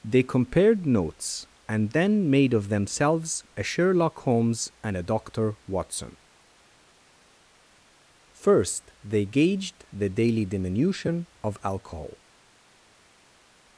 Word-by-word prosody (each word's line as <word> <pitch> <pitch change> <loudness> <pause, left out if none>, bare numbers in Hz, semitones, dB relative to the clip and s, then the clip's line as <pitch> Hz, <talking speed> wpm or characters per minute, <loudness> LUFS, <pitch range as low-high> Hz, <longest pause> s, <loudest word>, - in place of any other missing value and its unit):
They 130 +4 +4
compared 170 - +3
notes 95 - -1 0.2
and 110 -1 -1
then 190 - +3
made 135 -2 +5
of 105 -3 +1
themselves 145 +10 0
a - - -4
Sherlock 170 -2 +2
Holmes 115 -3 +1
and 105 -4 -4
a 90 - -5
Doctor 110 +2 -3
Watson. 95 -3 -6 2.1
First, - - +2
they 105 0 0
gauged 175 - 0
the 100 0 -2
daily 115 +2 +1
diminution 140 - -2 0.2
of 105 -1 -4
alcohol. 95 -1 -8
115 Hz, 100 wpm, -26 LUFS, 105-165 Hz, 2.1 s, made